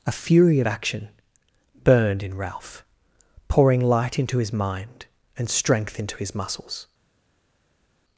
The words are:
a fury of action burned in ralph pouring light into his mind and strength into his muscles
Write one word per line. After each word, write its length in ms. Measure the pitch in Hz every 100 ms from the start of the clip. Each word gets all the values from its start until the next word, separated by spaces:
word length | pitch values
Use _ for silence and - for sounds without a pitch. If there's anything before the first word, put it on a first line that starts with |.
| -
a 40 |
fury 520 | - - 170 175 147
of 80 | 113
action 420 | 104 - 107 107 _ _ _ _ _ _ _
burned 400 | - 123 107 98
in 120 | 98 95
ralph 480 | 92 - - - _ _ _ _ _ - _
pouring 340 | - 135 127
light 380 | 123 117 120 -
into 200 | 127 123
his 140 | 107
mind 540 | 107 98 95 107 - - _ _ -
and 100 | 117
strength 520 | - - 113 107 -
into 160 | 104 -
his 180 | 98
muscles 540 | 104 92 - - - - _ _ _ _ _ _ _ _ _ _ _ _